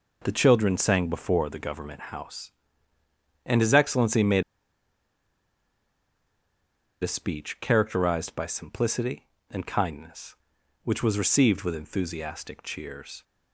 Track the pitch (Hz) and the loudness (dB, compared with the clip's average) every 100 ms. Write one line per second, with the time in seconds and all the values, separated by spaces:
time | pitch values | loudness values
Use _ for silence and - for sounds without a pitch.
0 | _ _ - - 143 120 104 92 - 95 | _ _ -6 4 6 6 4 2 2 2
1 | 85 82 - 90 76 80 76 73 73 73 | 2 -4 0 0 0 -6 -8 -8 -10 -12
2 | - 76 73 - - _ _ _ _ _ | -12 -12 -12 -16 -18 _ _ _ _ _
3 | _ _ _ _ - 117 113 139 147 131 | _ _ _ _ 0 2 6 6 4 0
4 | 117 113 104 98 - _ _ _ _ _ | 2 4 4 4 2 _ _ _ _ _
5 | _ _ _ _ _ _ _ _ _ _ | _ _ _ _ _ _ _ _ _ _
6 | _ _ _ _ _ _ _ _ _ _ | _ _ _ _ _ _ _ _ _ _
7 | 90 - - 76 - - - 117 107 92 | -4 -4 -4 -6 -8 -12 2 2 4 2
8 | 87 85 - - 82 - 80 - 117 - | 2 0 -4 -6 -6 -8 -12 -4 -2 -2
9 | 120 73 _ _ _ 101 - - 90 73 | -4 -8 _ _ _ -8 -2 0 0 -4
10 | 80 - - - _ _ _ _ - 110 | -16 -18 -20 -20 _ _ _ _ -4 0
11 | 113 104 98 - 127 92 92 80 76 98 | 0 0 0 4 4 4 -2 -4 -4 -4
12 | 87 80 78 80 - 73 - - 73 69 | -4 -6 -8 -10 -14 -14 -12 -10 -10 -12
13 | - - _ _ _ | -16 -18 _ _ _